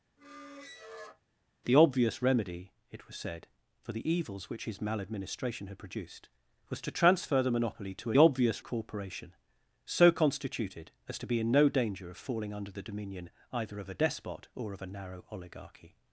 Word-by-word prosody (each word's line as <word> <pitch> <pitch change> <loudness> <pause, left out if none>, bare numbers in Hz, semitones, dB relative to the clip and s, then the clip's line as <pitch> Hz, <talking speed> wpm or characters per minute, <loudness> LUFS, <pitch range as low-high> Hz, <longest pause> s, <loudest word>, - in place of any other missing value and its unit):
The 125 - +4
obvious 130 -7 +6
remedy, 95 -8 0 0.2
it - - -15
was - - -11
said, 85 0 -8 0.3
for 115 - -8
the 115 +5 -6
evils 100 - -2
which 115 - -6
his 110 -2 -7
maladministration 105 +1 -4
had 100 0 -12
produced 95 -3 -10 0.4
was - - -6
to - - -5
transfer 170 -6 +5
the 130 0 +1
monopoly 110 -5 -2
to 115 - -5
a 135 - +4
obvious 130 -7 +6
corporation 105 -5 -7 0.5
so 175 0 +8
constituted 135 - -2 0.2
as - - -5
to - - -8
be 120 -1 0
in 115 +1 0
no 145 +3 +7
danger 100 -10 -2
of 90 - -14
falling 110 -5 -5
under 100 -1 -8
the 100 - -8
dominion 100 -4 -8 0.2
either 110 -4 -4
of 100 -1 -9
a - - -7
despot - - -2
or 105 - -6
of 100 - -11
a 95 - -7
narrow 95 -1 -10
oligarchy. 90 -5 -13
110 Hz, 165 wpm, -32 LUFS, 95-125 Hz, 0.5 s, so